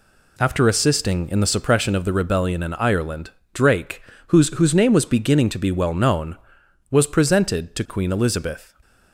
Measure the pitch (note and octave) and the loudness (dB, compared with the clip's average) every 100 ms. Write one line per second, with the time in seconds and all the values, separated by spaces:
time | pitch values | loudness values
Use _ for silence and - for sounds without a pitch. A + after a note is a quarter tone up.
0 | _ _ _ _ B2 - A#2 - D3 C#3+ | _ _ _ _ -2 2 2 4 0 0
1 | G#2+ F2+ E2+ G#2 G2+ G#2 - A2+ - G2 | -2 -2 -2 -2 0 -2 0 0 0 -2
2 | F#2 F#2+ F2 F#2+ F#2 F2+ E2+ - A#2 F#2 | -2 -2 0 0 0 -4 -6 -4 -2 -2
3 | D#2+ D#2 D#2 _ _ - C3+ G2 D#2 - | -4 -10 -14 _ _ 0 2 2 -4 -18
4 | - - - E3 D3 - E3 E3 A#3+ G3 | -18 -20 2 4 4 2 2 4 4 2
5 | - A#2+ A2 D3 A2 F#2 G2 F#2 F2 E2+ | 2 -2 2 2 2 -2 -4 -2 -2 0
6 | B2+ F2 D#2 - _ _ _ _ _ C#3 | 0 0 -6 -14 _ _ _ _ _ 0
7 | C#3+ - D3 F#3+ G3 F2 E2 - - G#2 | 2 0 2 2 0 -4 -6 -8 -6 -4
8 | F2+ F#2+ A#2+ G2 D#2+ D2+ - _ _ _ | -2 0 0 -2 -6 -12 -18 _ _ _
9 | _ | _